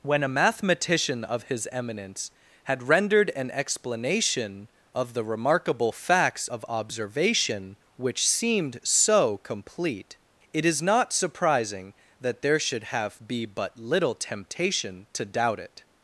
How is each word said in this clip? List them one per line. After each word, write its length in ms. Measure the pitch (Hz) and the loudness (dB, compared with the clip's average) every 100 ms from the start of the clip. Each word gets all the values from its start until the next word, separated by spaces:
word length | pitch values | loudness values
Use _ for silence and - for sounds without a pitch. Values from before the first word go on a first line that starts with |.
When 220 | 143 147 | 2 2
a 40 | 135 | 2
mathematician 960 | 131 190 226 196 170 - 165 - 123 | 4 2 2 0 2 2 0 0 -4
of 200 | 104 117 | -2 -4
his 260 | - 120 - | -2 -4 -2
eminence 600 | 127 123 107 98 98 - _ _ _ | -4 -4 -6 -8 -10 -12 _ _ _
had 200 | - 131 | -2 -2
rendered 460 | 123 165 202 208 196 | 6 6 8 4 4
an 200 | 139 127 | 0 -4
explanation 1200 | 135 139 - 123 113 123 202 - - 107 98 104 _ _ | -4 -2 -4 -4 -4 0 2 2 0 -2 -8 -16 _ _
of 180 | 123 123 | -4 -2
the 100 | 120 | -2
remarkable 680 | 110 110 123 170 - 123 117 | -2 0 2 2 2 0 0
facts 560 | - - 180 143 - | -2 2 4 4 0
of 200 | - 120 - | -8 -8 -4
observation 1080 | 117 107 110 104 123 190 233 - 107 95 101 _ - | -6 -4 -6 -6 0 2 2 0 -4 -8 -16 _ -4
which 300 | 127 - - | -4 0 0
seemed 520 | - 233 220 147 117 | 0 2 0 0 -4
so 540 | - - - 214 131 101 | -2 2 4 4 4 -2
complete, 800 | - 107 - - 175 101 - - _ _ _ | -8 -10 -10 -4 -4 -4 -12 -20 _ _ _
it 120 | 156 | 0
is 160 | 160 147 | 2 2
not 320 | 175 226 226 | 2 2 2
surprising 800 | - 180 - 170 135 110 98 95 - _ _ | -2 -2 0 2 2 0 -8 -12 -20 _ _
that 220 | 123 113 | -4 0
there 180 | 143 151 | 2 2
should 260 | - 120 | 0 -4
have 340 | 104 120 107 - | -4 -4 -4 -6
be 200 | 107 123 | -6 -6
but 320 | 113 101 98 - | -4 -4 -6 -6
little 380 | 113 175 156 | -2 0 0
temptation 920 | 107 - 107 95 - 175 - 104 92 98 | -2 -8 -8 -10 -4 -2 -2 -4 -12 -12
to 120 | - | -8
doubt 340 | 107 117 117 101 | -4 0 0 0
it. 240 | 87 - _ _ | -8 -20 _ _